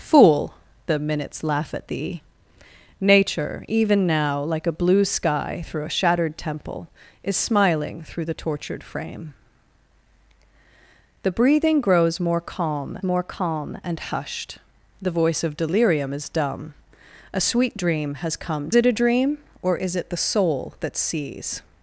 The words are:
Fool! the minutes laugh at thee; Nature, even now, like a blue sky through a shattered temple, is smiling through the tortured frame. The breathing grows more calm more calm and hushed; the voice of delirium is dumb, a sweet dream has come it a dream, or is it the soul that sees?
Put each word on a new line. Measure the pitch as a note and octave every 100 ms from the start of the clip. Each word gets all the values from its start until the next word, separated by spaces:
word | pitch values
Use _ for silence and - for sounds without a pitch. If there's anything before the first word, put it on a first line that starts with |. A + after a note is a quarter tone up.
Fool! | - D4+ F#3+ D3 - - _ _ -
the | D3+
minutes | D3+ D3+ C#3+ -
laugh | D#3 D3 D#3
at | - -
thee; | C3 D#3+ F3 _ _ _ _ - - - _
Nature, | G3 G3 G3 - D3 - -
even | A3 G#3+ G3+
now, | F3+ D#3 D3 C#3+
like | D3 D#3+ E3+
a | D#3
blue | F3+ G3
sky | G3+ - E3 D3 - -
through | E3 D#3
a | D3+
shattered | - F3 F3 E3 D#3
temple, | D#3+ D3+ E3+ - E3+ _ - _
is | - F#3+
smiling | - G#3+ G3 D#3+ D3 -
through | D#3+ -
the | D#3+
tortured | D#3 - D3 - C#3+
frame. | - D3+ D#3 - D#3 - _ _ _ _ _ _ _ _ _ _ _ _ _ _ - _ _ _
The | F#3
breathing | F3+ B3+ D4+ D#4+ D#4
grows | G#3 F3+ E3 E3
more | E3+ E3+
calm | - - E3 D3 C3+ -
more | F#3 F3+
calm | F3+ - F3 D#3 D3 F#3
and | F3+ E3
hushed; | - C3+ C#3 - - - _ _ _ _
the | F#3
voice | E3 E3 D#3+
of | D#3+ D3
delirium | D#3+ F#3+ A#3 D3+ C3+
is | C#3+ -
dumb, | D#3+ C#3+ - D3+ - _ - - - -
a | F#3
sweet | - A#3+ B3+ -
dream | F3 D#3 D3 C#3+
has | E3
come | - - D3+ D3
it | A#3+ A#3+
a |
dream, | A3 A#3+ B3 C4+ D4 - -
or | F#3 F3
is | F#3
it | F3+ -
the | F3
soul | - A3 F3+ C#3 - -
that | D3+ -
sees? | - D#3 C#3 - - - - _